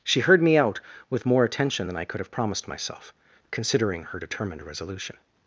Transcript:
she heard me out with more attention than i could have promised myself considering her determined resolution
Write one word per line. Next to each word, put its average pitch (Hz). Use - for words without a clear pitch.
she -
heard 170
me 160
out 123
with 123
more 127
attention 117
than 87
i 85
could -
have 95
promised 107
myself -
considering 104
her 90
determined 87
resolution 82